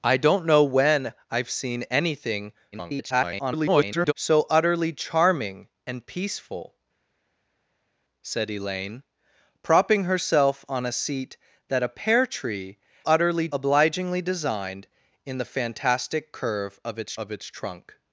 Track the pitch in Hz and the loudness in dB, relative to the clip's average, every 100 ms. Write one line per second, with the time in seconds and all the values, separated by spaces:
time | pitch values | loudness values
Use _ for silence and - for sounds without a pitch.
0 | 123 131 147 185 165 151 143 131 143 151 | 2 4 4 4 6 6 6 4 4 2
1 | 127 - _ 117 123 - 127 120 120 127 | -2 -10 _ -4 -4 -6 -6 -6 -2 -2
2 | 165 143 120 104 104 _ _ 107 87 139 | 0 -4 -4 -4 -6 _ _ -14 -8 -8
3 | - 127 87 95 135 156 156 160 - 165 | -2 -2 0 -4 -4 -2 4 4 2 0
4 | 170 - - 156 - 156 170 170 165 156 | -2 -2 2 2 4 2 2 0 -2 -4
5 | - 165 180 165 101 95 98 _ - 127 | -4 2 2 2 -4 -8 -20 _ -10 -10
6 | - 175 196 - - 92 - _ _ _ | -8 -8 -6 -8 -8 -10 -10 _ _ _
7 | _ _ _ _ _ _ _ _ _ _ | _ _ _ _ _ _ _ _ _ _
8 | _ _ - 117 107 104 98 95 98 120 | _ _ -8 -4 -4 -4 -4 -6 -6 -10
9 | _ _ _ _ _ _ - 165 196 214 | _ _ _ _ _ _ 2 4 4 0
10 | 180 185 - 156 139 135 - 131 123 - | 2 -2 2 4 4 0 -6 -4 -4 -4
11 | - 135 127 - _ _ _ 131 120 - | -4 -6 -6 -14 _ _ _ -2 -2 -4
12 | - 233 254 - 123 101 95 - _ _ | 0 2 0 -4 -6 -6 -8 -14 _ _
13 | - 160 175 170 160 143 139 143 160 175 | 2 4 4 2 -2 -2 2 4 4 2
14 | 180 180 175 185 147 107 95 95 98 _ | -2 -2 -2 -2 -2 -2 -4 -8 -16 _
15 | _ _ - 131 120 135 120 113 135 123 | _ _ -8 -6 -4 -4 -4 -2 0 0
16 | - 156 - - 123 104 101 _ 117 110 | 0 -6 -6 -6 -4 -2 -4 _ -8 -8
17 | 104 - 104 104 - - 104 90 - - | -8 -8 -8 -8 -10 -10 -10 -10 -18 -20
18 | _ | _